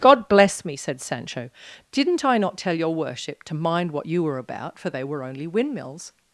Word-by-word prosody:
"God 260 Hz, -3 st, +9 dB
bless 200 Hz, -2 st, +7 dB
me!" 155 Hz, -5 st, -6 dB
said 140 Hz, -1 st, -6 dB
Sancho, 125 Hz, -1 st, -7 dB, 0.4 s
"didn't 290 Hz, +2 st, +2 dB
I 255 Hz, -3 st, +6 dB
not 185 Hz, -3 st, 0 dB
tell 185 Hz, -2 st, -1 dB
your 165 Hz, 0 st, 0 dB
Worship 150 Hz, -2 st, -6 dB
to 170 Hz, -, -11 dB
mind 165 Hz, +2 st, 0 dB
what 145 Hz, +1 st, -5 dB
you 170 Hz, +1 st, 0 dB
were 145 Hz, -4 st, -2 dB
about, 130 Hz, -, -10 dB
for 180 Hz, -, -4 dB
they 130 Hz, -4 st, -6 dB
were 145 Hz, 0 st, -6 dB
only 135 Hz, +4 st, -9 dB
windmills? 200 Hz, -, -4 dB
165 Hz, 210 wpm, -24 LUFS, 145-200 Hz, 0.4 s, God